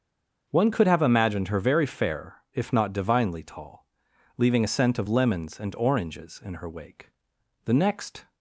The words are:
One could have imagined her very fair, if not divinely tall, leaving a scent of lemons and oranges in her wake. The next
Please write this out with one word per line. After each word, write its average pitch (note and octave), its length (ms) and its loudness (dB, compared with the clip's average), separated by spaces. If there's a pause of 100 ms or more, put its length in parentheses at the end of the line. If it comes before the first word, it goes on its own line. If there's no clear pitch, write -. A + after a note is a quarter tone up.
(500)
One G#3 220 2
could G#3+ 160 2
have F3 160 4
imagined A2+ 460 2
her G2+ 100 0
very C3+ 280 2
fair, D#2 560 -6 (100)
if - 200 -4
not G#2 200 0
divinely G2 500 0
tall, D2 440 -18 (520)
leaving B2 260 4
a G#2+ 40 2
scent B2 320 0
of G#2 120 -4
lemons G#2+ 520 0
and G2+ 160 -6
oranges E2+ 680 -4
in G2 100 -8
her E2+ 140 -10
wake. D#2+ 420 -16 (560)
The A#2 80 2
next - 500 -2 (160)